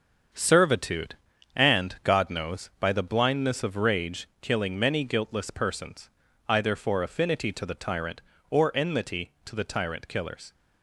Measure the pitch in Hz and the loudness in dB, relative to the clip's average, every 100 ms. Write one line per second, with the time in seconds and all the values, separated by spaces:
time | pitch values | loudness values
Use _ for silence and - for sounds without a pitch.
0 | _ _ _ - - 165 175 113 - 85 | _ _ _ -4 6 8 8 4 0 -4
1 | 78 - _ _ _ - 139 107 92 - | -6 -12 _ _ _ 4 4 4 0 -2
2 | - 98 92 82 78 92 - _ 98 101 | 4 4 4 -4 -4 -8 -12 _ 0 0
3 | 87 110 123 139 131 123 110 101 113 98 | 0 2 2 0 -2 -2 -4 0 0 0
4 | 85 87 - _ - 117 98 92 123 151 | -2 -8 -14 _ -2 0 0 0 0 0
5 | 127 113 110 107 - - 104 - 80 - | 0 -2 -2 -4 -6 -4 -4 -4 -12 -16
6 | - _ _ _ - 107 107 104 - 98 | -20 _ _ _ 0 2 2 -2 -2 -2
7 | 87 - 170 156 107 - 90 85 - 87 | -2 -2 -2 -2 -4 -6 -8 -8 -6 -4
8 | 82 - _ _ _ 143 156 - 165 147 | -6 -10 _ _ _ 2 2 0 -2 -2
9 | - 87 87 _ - 107 101 110 87 80 | -4 -8 -8 _ -10 -6 -4 -4 -4 -6
10 | - 104 82 - - _ _ _ | -6 -6 -6 -10 -18 _ _ _